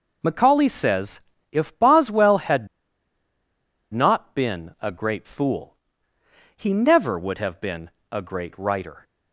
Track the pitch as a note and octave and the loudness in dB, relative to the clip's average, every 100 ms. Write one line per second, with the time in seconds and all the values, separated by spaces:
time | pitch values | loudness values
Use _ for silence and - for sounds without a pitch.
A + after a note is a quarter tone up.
0 | _ _ E3 - B3+ C#4+ C#4 - B2 F#2+ | _ _ -6 2 2 4 2 0 0 0
1 | G2 - _ _ _ D3 D#3+ _ A#3+ D#4 | -4 -12 _ _ _ -4 -4 _ 6 6
2 | B3 G#3+ G#3 G3+ - C#3 G#2+ _ _ _ | 4 2 4 2 0 -2 -2 _ _ _
3 | _ _ _ _ _ _ _ _ _ A2 | _ _ _ _ _ _ _ _ _ 0
4 | D3+ A3 _ - B2 F2+ E2 _ G#2 F2 | 2 2 _ -4 -4 -4 -12 _ -10 -4
5 | A2 G#2+ - - C#3 F#2 - _ _ _ | -4 -4 -10 -4 -2 -2 -8 _ _ _
6 | _ _ _ _ _ _ G#3 G3 B3 E4 | _ _ _ _ _ _ -4 0 4 2
7 | D#3+ F2 F#2 F#2 G2+ F2 G2+ E2+ D#2+ _ | 2 -4 -4 -4 -6 -6 -8 -8 -12 _
8 | _ G#2+ F2+ F#2 F2 - G2 G2+ E2+ C#2+ | _ -10 -8 -8 -10 -6 -4 -4 -6 -18
9 | _ _ _ | _ _ _